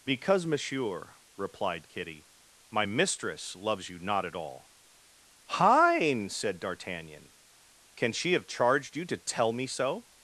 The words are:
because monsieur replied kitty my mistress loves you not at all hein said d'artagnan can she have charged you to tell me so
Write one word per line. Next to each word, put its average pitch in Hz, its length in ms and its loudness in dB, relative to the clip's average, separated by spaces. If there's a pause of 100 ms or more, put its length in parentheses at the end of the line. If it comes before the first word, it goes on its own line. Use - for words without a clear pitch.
because 170 420 2
monsieur 135 680 -2 (220)
replied 92 520 -4
kitty 82 420 -10 (420)
my 107 140 2
mistress 104 720 -2
loves 95 340 -2
you 90 100 -12
not 95 260 0
at 82 100 -8
all 71 360 -10 (760)
hein 202 840 4
said 95 300 -2
d'artagnan 82 720 -8 (640)
can 120 160 0
she 175 220 0
have 139 140 0
charged 131 480 2
you 165 100 -6
to 131 120 -4
tell 113 360 0
me 123 140 -4
so 151 400 -4 (160)